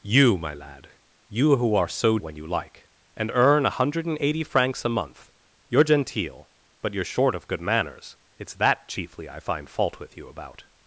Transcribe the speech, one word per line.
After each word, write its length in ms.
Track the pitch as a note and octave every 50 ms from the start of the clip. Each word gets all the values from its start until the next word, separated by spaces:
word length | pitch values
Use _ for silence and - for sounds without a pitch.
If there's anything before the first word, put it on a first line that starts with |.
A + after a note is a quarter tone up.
| -
"You, 360 | G#2 G#2+ C3+ C#3 B2 G2+ E2+
my 160 | D#2+ D#2 D2
lad, 320 | D2 C#2+ C#2+ C#2 C#2 - - - _ _ _ _ _ _ _
you 280 | G2 A2 C#3 D#3 C#3+
who 180 | A#2+ B2 A2+ G#2+
are 120 | G2 F2
so 300 | E2+ - - - A2+ A2
when 200 | G#2+ E2+ D#2+ D#2
you 100 | D2+ D#2
like, 400 | D#2+ F2 E2 - - - - _ _ _ _ _ _ _
and 120 | - A2+ A2 -
earn 300 | B2+ B2 C#3 D3 D3+ C#3
a 60 | G#2
hundred 340 | - - C3 C#3+ D3 E3 D#3+
and 120 | E3 D#3 -
eighty 240 | - D3 D3+ D#3+ D#3
francs 400 | - - C#3 B2+ C3 C3 - -
a 40 | A#2+
month, 440 | A#2 A2 D#2+ C2+ - - - _ _ _ _ _ _ _ _ _
you're 140 | A#2+ C3 D3+
genteel, 680 | D3 D3+ C#3+ C3+ - - A#2 F2+ D2 C2 C2 D2 _ _ _ _ _ _ _
but 120 | - G#2+ G2+
you're 100 | G2 F2+
short 320 | - - B2 C3+ C3 G#2
of 140 | F2 - -
good 120 | F#2 D#2+
manners, 540 | E2+ F#2+ A2 A#2 F2+ D2 C2 - - - - _ _ _ _ _
it's 160 | G#2 - -
that 320 | F#2+ G#2 B2+ B2+ - -
chiefly 420 | - - G#2 E2+ - - - D#2+ C#2+
I 120 | C#2 D#2
find 280 | - - F2 D#2 C#2+ -
fault 300 | - - G#2 F2 - -
with 180 | - - -
you 120 | D#2+ D2 C2
about. 340 | D2+ D#2 D2+ C2+ - - - _ _ _ _